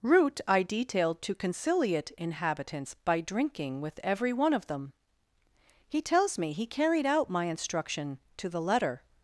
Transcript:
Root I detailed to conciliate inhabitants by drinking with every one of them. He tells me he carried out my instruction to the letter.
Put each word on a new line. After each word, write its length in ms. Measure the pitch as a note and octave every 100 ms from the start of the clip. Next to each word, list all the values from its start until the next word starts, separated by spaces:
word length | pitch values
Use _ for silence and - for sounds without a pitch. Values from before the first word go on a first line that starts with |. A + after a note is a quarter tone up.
Root 380 | A3+ F4+ D#4 - -
I 160 | F#3+
detailed 580 | F#3 G#3+ B3+ F#3+ E3 E3
to 120 | -
conciliate 760 | F#3+ F#3 F3 D#4 F4+ A#3+ D#3+ -
inhabitants 840 | - E3+ D3+ E3 D3+ C#3 D3 C3+ -
by 160 | - E3
drinking 640 | E3 G3+ C#4+ - C#3+ C3+
with 180 | D3+ -
every 300 | F#3+ G3 B3
one 220 | A#3+ D#4
of 120 | C4 -
them. 260 | C#3+ C#3 _ _ _ _ _ _ _ _ _ _
He 120 | D4+
tells 380 | D#4 E4+ G4 -
me 140 | D#3+
he 140 | D3+ A3+
carried 400 | - D#4 E4 C4+
out 220 | D4+ C4+
my 180 | F3+ E3+
instruction 720 | D#3+ - E3 - - D3 C3+ _ -
to 100 | F#3
the 140 | F3
letter. 400 | E3 A#3 D#3 B2 _ _